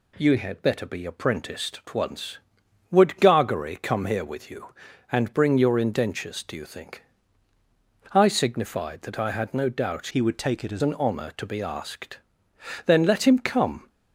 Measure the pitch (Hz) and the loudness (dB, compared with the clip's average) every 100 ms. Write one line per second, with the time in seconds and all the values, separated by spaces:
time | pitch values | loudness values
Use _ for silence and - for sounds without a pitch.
0 | _ - 147 127 98 92 139 - 87 90 | _ 0 2 2 0 -2 -2 -2 -8 -8
1 | 87 - 135 95 - 90 - - - 117 | -10 -4 -2 -2 -6 -10 -10 -10 -8 -4
2 | 80 - - - _ _ _ _ _ 180 | -4 -6 -14 -16 _ _ _ _ _ 6
3 | 185 - 196 160 127 95 76 85 - 113 | 6 6 6 6 2 -4 -6 -10 -2 -2
4 | 95 104 76 73 - 69 - - - - | 0 -4 -4 -10 -12 -16 -16 -20 -20 -20
5 | _ 127 113 - 147 135 127 120 113 107 | _ -2 0 2 4 4 4 2 0 0
6 | 110 - - - - 82 73 87 78 - | -2 -4 -10 -12 -12 -14 -12 -16 -18 -20
7 | _ _ _ _ _ _ _ _ _ _ | _ _ _ _ _ _ _ _ _ _
8 | - 196 208 - 131 117 104 - 76 76 | 0 4 4 4 -2 -2 -4 -6 -8 -10
9 | - 104 110 101 113 131 135 127 107 82 | -12 -6 -4 -4 -4 -2 -2 -2 -4 -4
10 | - 135 113 113 139 120 104 101 143 - | -4 0 0 0 -4 -4 -6 -2 -2 0
11 | 131 80 78 - 104 104 92 71 - - | -2 -2 -10 -12 -8 -6 -6 -8 -10 -16
12 | - - _ _ _ _ - - - 160 | -18 -18 _ _ _ _ -16 -6 4 4
13 | 165 208 269 254 - 254 113 69 - _ | 4 4 4 4 2 0 0 -4 -18 _
14 | _ | _